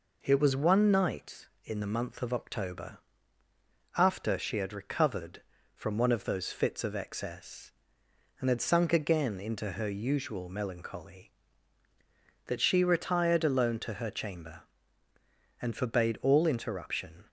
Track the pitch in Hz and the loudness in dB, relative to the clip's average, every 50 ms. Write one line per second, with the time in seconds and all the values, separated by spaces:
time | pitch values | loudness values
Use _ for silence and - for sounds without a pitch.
0 | _ _ _ _ - - 139 139 151 139 131 135 143 170 185 202 208 208 196 190 | _ _ _ _ 2 2 4 4 4 2 2 4 4 4 6 6 6 6 6 4
1 | 190 147 92 73 _ - - - - _ _ _ _ - 110 104 104 101 107 117 | 4 2 0 -4 _ -14 -18 -18 -20 _ _ _ _ -6 -4 -2 -2 0 0 -2
2 | 123 123 - - 127 117 123 120 - - - 117 98 90 90 82 85 92 - - | -2 -4 -4 -6 -4 -4 -4 -6 -6 -6 -6 -4 -4 -4 -6 -8 -10 -10 -12 -16
3 | _ _ _ _ _ _ _ _ _ _ _ _ _ _ _ _ _ _ - - | _ _ _ _ _ _ _ _ _ _ _ _ _ _ _ _ _ _ 2 4
4 | 180 190 - - - 110 98 92 - - - 104 95 92 104 101 - _ - - | 4 4 2 0 -2 -2 -2 -2 -2 -4 -2 -2 -2 -4 -6 -12 -10 _ 0 2
5 | 160 143 113 92 82 82 - - _ _ _ _ _ _ _ _ - 113 104 107 | 2 2 2 -4 -8 -8 -14 -20 _ _ _ _ _ _ _ _ -4 -2 0 2
6 | 120 123 120 107 - - 101 92 - - - - 143 120 - - - 107 98 101 | 4 4 2 2 0 -2 -2 -2 -4 -6 -2 0 -2 -2 0 -4 -6 -4 -4 -6
7 | 90 - - - - 87 85 85 - - - - - - _ _ _ _ _ _ | -8 -8 -8 -8 -8 -8 -8 -12 -16 -18 -18 -18 -20 -20 _ _ _ _ _ _
8 | _ _ _ _ _ _ _ _ - 131 127 117 - - 175 170 175 160 175 160 | _ _ _ _ _ _ _ _ 0 0 0 0 2 2 4 4 4 4 2 0
9 | 147 - 160 156 147 120 104 92 98 110 113 104 107 101 85 - 110 104 101 101 | 2 2 0 2 2 -2 -2 -4 -4 -4 -4 -2 -4 -4 -4 -2 -4 -4 -4 -2
10 | 110 127 143 139 - - 110 92 90 90 92 101 104 98 90 90 90 - - 90 | -2 0 -2 -2 -2 -4 -6 -6 -6 -6 -4 -4 -4 -4 -6 -8 -10 -10 -10 -10
11 | 82 98 92 92 92 _ _ _ _ _ _ _ _ _ _ _ _ _ _ _ | -10 -12 -18 -20 -20 _ _ _ _ _ _ _ _ _ _ _ _ _ _ _
12 | _ _ _ _ _ _ _ _ _ - 127 120 - - - 180 180 180 175 170 | _ _ _ _ _ _ _ _ _ -6 -2 0 2 2 4 4 6 4 4 2
13 | - - 180 175 170 170 170 165 160 147 135 131 123 117 117 110 - - 104 - | 2 -2 0 2 4 4 4 4 4 2 4 4 2 2 0 -2 -4 -6 -6 -4
14 | 120 110 - - - 104 92 87 82 80 80 85 - _ _ _ _ _ _ _ | -6 -6 -6 -6 -8 -8 -8 -10 -12 -14 -14 -16 -20 _ _ _ _ _ _ _
15 | _ _ _ _ _ _ _ _ _ _ _ _ - 120 113 - 131 113 - 123 | _ _ _ _ _ _ _ _ _ _ _ _ -6 -6 -2 -2 -4 0 2 2
16 | 113 117 110 - - 135 139 151 175 170 - - - 120 101 90 82 - - - | 2 2 0 0 2 4 4 4 4 2 0 -2 -4 -6 -6 -6 -6 -6 -6 -6
17 | - 85 82 87 - _ | -6 -10 -16 -20 -20 _